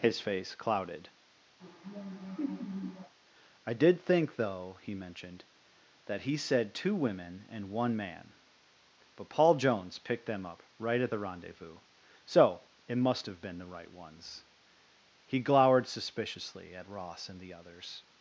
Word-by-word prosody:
His 115 -2 +3
face 95 -3 -4
clouded. - - -3 2.6
"I 115 - -2
did 170 +8 +6
think, 175 -4 +2
though," 95 -4 -5
he 105 - -9
mentioned, 90 -1 -13 0.6
"that 100 -2 -5
he 140 +6 -1
said 130 -8 +1
two 190 +3 -1
women 95 - -4
and 105 -4 -10
one 115 +2 0
man. 100 -5 -9 0.9
But - - -13
Paul 160 +3 +7
Jones 120 -9 0
picked 120 -1 -5
them 105 -5 -5
up 85 -1 -14
right 115 +2 0
at 125 - 0
the 115 - -2
rendezvous, 95 -4 -11 0.5
so - - +7 0.3
it 120 0 -2
must've 115 -7 0
been 95 -4 -10
the 90 - -12
right 85 -1 -15
ones." 85 -2 -15 0.8
He 130 - -1
glowered 130 -2 +7
suspiciously 90 - -7
at 90 0 -13
Ross 90 -4 -10
and 95 -2 -16
the 90 -1 -15
others. 85 +1 -14
100 Hz, 140 wpm, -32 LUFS, 90-125 Hz, 2.6 s, Paul